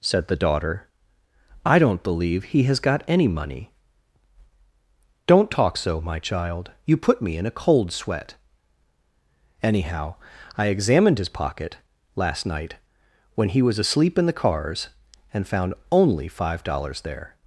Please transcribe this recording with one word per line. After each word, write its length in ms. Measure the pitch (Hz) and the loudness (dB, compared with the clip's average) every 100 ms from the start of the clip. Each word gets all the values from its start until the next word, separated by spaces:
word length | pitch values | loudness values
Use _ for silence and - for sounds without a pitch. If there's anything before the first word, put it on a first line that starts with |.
said 260 | - 92 - | 0 -2 -2
the 80 | |
daughter; 520 | 90 85 76 80 90 _ _ _ _ _ _ _ - | -2 0 0 -2 -8 _ _ _ _ _ _ _ -8
"I 140 | 156 170 | 2 4
don't 260 | 143 90 | 4 0
believe 400 | 98 85 85 90 | -4 -2 -2 -2
he 200 | - 151 | 0 0
has 160 | 131 131 | 2 0
got 240 | 135 143 - | 0 -2 0
any 200 | 165 135 | 2 2
money." 440 | 80 73 65 104 _ _ _ _ _ _ _ - _ _ _ _ _ _ _ - | 0 -6 -10 -16 _ _ _ _ _ _ _ -20 _ _ _ _ _ _ _ 6
"Don't 240 | 180 208 | 6 6
talk 260 | - 95 | 0 0
so, 240 | - 95 80 | 0 -4 -4
my 180 | 82 80 | -4 -6
child. 520 | - 95 87 85 87 _ | -4 -4 -4 -6 -10 _
You 120 | - 156 | 0 2
put 240 | - 254 | 4 2
me 160 | 98 80 | 0 -4
in 80 | |
a 60 | 107 | -6
cold 400 | - - 143 95 | -2 2 2 2
sweat." 440 | - - 80 - - _ _ _ _ _ _ _ _ _ _ _ _ | -8 -6 -8 -8 -20 _ _ _ _ _ _ _ _ _ _ _ _
"Anyhow, 540 | 113 107 78 80 76 - - - - - | 0 0 -2 -6 -8 -10 -20 -20 -14 -2
I 100 | 104 | -2
examined 500 | 101 101 143 214 120 | 0 2 4 6 2
his 120 | 92 | -2
pocket, 480 | - 73 - 80 - _ _ _ - | -4 -6 -6 -10 -12 _ _ _ -4
last 300 | 87 78 98 | -4 -2 -6
night, 300 | 78 80 - _ _ _ _ _ | -6 -8 -14 _ _ _ _ _
when 160 | - 101 | -2 2
he 120 | 117 | 4
was 180 | 123 104 | 2 2
asleep 380 | 101 143 170 185 | 0 2 2 2
in 100 | 170 | 0
the 40 | |
cars, 580 | - 107 80 76 82 - _ _ _ _ | 0 0 0 -4 -8 -10 _ _ _ _
and 140 | 104 95 | -6 -2
found 260 | 98 92 - _ | -2 -2 -6 _
only 360 | 180 180 82 78 | 4 4 2 -4
five 340 | - 82 82 | -4 -4 -4
dollars 400 | - 71 71 69 | -4 -4 -4 -8
there." 340 | 80 71 - _ | -10 -12 -14 _